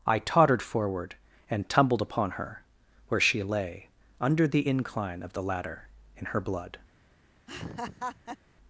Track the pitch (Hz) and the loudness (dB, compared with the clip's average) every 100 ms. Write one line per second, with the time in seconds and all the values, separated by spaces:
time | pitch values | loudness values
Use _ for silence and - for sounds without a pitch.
0 | - 110 - 165 151 123 - 113 104 92 | 2 0 2 6 6 4 0 -2 0 -2
1 | 90 - _ _ _ 110 - - 135 120 | -6 -14 _ _ _ -4 2 4 6 4
2 | - - 98 - - - _ _ _ _ | 0 -2 -2 -4 -10 -10 _ _ _ _
3 | - 110 - 110 98 104 92 92 - _ | -4 2 2 2 -2 -2 -4 -8 -18 _
4 | - _ 131 156 160 147 143 131 120 113 | -20 _ 0 4 4 2 2 0 -2 -4
5 | 98 90 92 101 95 92 82 80 - - | -4 -6 -8 -4 -2 -4 -4 -10 -16 -20
6 | - - - 110 95 92 90 - - _ | -20 -14 -6 -4 -4 -6 -8 -16 -20 _
7 | _ _ _ _ - - - - 240 - | _ _ _ _ -16 -12 -10 -8 -10 -8
8 | 247 - - 262 _ _ | -10 -8 -16 -16 _ _